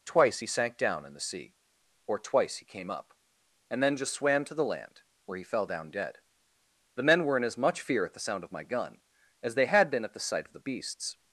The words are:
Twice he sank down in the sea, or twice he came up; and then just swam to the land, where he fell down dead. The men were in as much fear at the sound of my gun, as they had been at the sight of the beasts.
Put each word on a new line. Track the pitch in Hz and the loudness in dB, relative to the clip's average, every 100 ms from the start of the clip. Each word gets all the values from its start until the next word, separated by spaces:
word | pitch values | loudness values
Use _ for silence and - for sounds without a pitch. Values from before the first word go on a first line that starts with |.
Twice | - 170 131 - | 4 6 6 4
he | 110 | -4
sank | - 120 - | 0 -2 0
down | 117 82 | 0 0
in | 71 | -6
the | 73 | -12
sea, | - 92 58 _ _ _ _ _ - | -10 -8 -12 _ _ _ _ _ -4
or | 104 | -4
twice | - 131 98 - | 2 2 2 -4
he | |
came | - 101 90 | -12 -12 -8
up; | 85 - _ _ _ _ _ _ | -8 -10 _ _ _ _ _ _
and | 120 | 0
then | 139 139 | 2 2
just | 135 | -4
swam | - 143 143 | 0 2 2
to | 143 | 0
the | 151 | -2
land, | 131 78 53 - _ _ | -2 -2 -8 -20 _ _
where | - 92 | -10 -10
he | |
fell | 90 113 92 | -2 -2 -2
down | 85 80 | -4 -6
dead. | 92 95 - _ _ _ _ _ _ _ | -6 -6 -8 _ _ _ _ _ _ _
The | - | 0
men | 139 170 | 4 6
were | 151 131 | 4 2
in | |
as | 120 113 | 0 2
much | 143 175 | 0 0
fear | - 123 | -2 0
at | 85 | 0
the | - | -4
sound | - 98 | -6 -6
of | 85 | -8
my | 82 | -12
gun, | 78 120 80 - _ _ _ _ | -6 -4 -4 -10 _ _ _ _
as | 120 | -4
they | 117 127 | 0 4
had | 208 165 | 6 6
been | 131 | 2
at | 107 | -4
the | - | -6
sight | - 87 76 | -4 -4 -4
of | |
the | - | -10
beasts. | - 123 - - - - _ | -6 -6 -8 -10 -10 -12 _